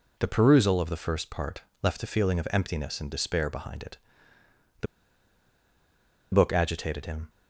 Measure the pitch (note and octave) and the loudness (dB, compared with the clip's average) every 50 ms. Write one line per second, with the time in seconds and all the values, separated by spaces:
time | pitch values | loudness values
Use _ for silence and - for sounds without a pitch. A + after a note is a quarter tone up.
0 | _ _ _ _ - F#2+ - - A2 C3 D3 C#3 G2+ G2+ F#2+ F2+ E2+ D#2+ E2+ - | _ _ _ _ -4 0 4 6 8 8 8 8 6 4 2 2 0 -2 -4 -6
1 | - - D#2+ D#2+ - _ - - D2 C#2 - - _ _ _ _ - G2 - - | -4 -4 -4 -4 -6 _ -8 -8 -8 -8 -8 -12 _ _ _ _ -2 -2 0 -2
2 | - - - A2 G#2 F#2 F#2 F2 E2 - - G2 F2+ - F2 D#2 C#2+ C2+ - - | -10 -4 0 0 2 2 2 0 -2 0 -2 -2 -2 -2 -4 -6 -6 -6 -8 -8
3 | D#2 D2 D2+ D#2 - - - E2 D#2 D2 - - - - - D2+ - - - _ | -8 -8 -6 -8 -6 -2 -2 -2 -2 -2 -4 -8 -10 -10 -10 -10 -12 -14 -16 _
4 | _ _ _ _ _ _ _ _ _ _ _ _ _ _ _ _ - - _ _ | _ _ _ _ _ _ _ _ _ _ _ _ _ _ _ _ -10 -10 _ _
5 | _ _ _ _ _ _ _ _ _ _ _ _ _ _ _ _ _ _ _ _ | _ _ _ _ _ _ _ _ _ _ _ _ _ _ _ _ _ _ _ _
6 | _ _ _ _ _ _ F#2 G2 F2+ - - F2 E2+ - F2 - - E2 D2+ D2 | _ _ _ _ _ _ 4 4 4 4 4 0 0 0 -2 -6 -6 -6 -6 -6
7 | - E2+ D#2 D#2 D#2+ - _ _ _ | -8 -8 -8 -8 -10 -12 _ _ _